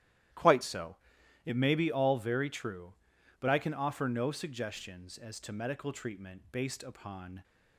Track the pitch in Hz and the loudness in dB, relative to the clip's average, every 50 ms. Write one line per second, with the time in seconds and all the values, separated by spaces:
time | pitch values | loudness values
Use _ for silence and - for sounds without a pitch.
0 | _ _ _ _ _ _ _ - - 170 147 123 - - - 95 85 82 90 _ | _ _ _ _ _ _ _ 6 8 8 8 8 4 -4 -6 -6 -6 -8 -12 _
1 | _ - _ _ _ - - _ _ - 120 123 135 139 156 156 165 156 - 135 | _ -20 _ _ _ -20 -20 _ _ 0 2 4 6 6 6 4 4 2 2 4
2 | 135 135 135 123 101 117 120 131 139 143 135 - - 113 98 90 87 87 - _ | 4 4 4 2 0 0 0 0 0 -2 -4 -6 -6 -8 -8 -8 -14 -16 -18 _
3 | _ _ _ _ _ - _ _ - 131 139 151 - 165 147 135 139 147 143 - | _ _ _ _ _ -20 _ _ 4 4 4 4 4 0 -2 0 -2 -2 0 0
4 | 143 127 120 117 120 143 147 - - 160 127 117 113 107 - - - - 92 90 | 0 2 2 2 2 0 0 -4 -8 -8 -4 -4 -4 -4 -4 -8 -10 -12 -12 -12
5 | 90 90 - - 117 110 107 - - - 107 104 117 127 143 139 - 143 131 - | -14 -14 -14 -12 -12 -12 -12 -10 -10 -8 -6 -4 -2 -4 -4 -4 -4 -6 -6 -4
6 | - 123 104 95 98 92 92 95 - - - 127 131 135 - - - 127 - - | -6 -6 -6 -6 -12 -14 -14 -16 -16 -6 -4 -2 -2 -2 -4 -8 -10 -14 -14 -12
7 | - 101 98 95 92 90 92 92 - _ _ _ _ _ _ | -10 -10 -10 -8 -10 -10 -12 -14 -16 _ _ _ _ _ _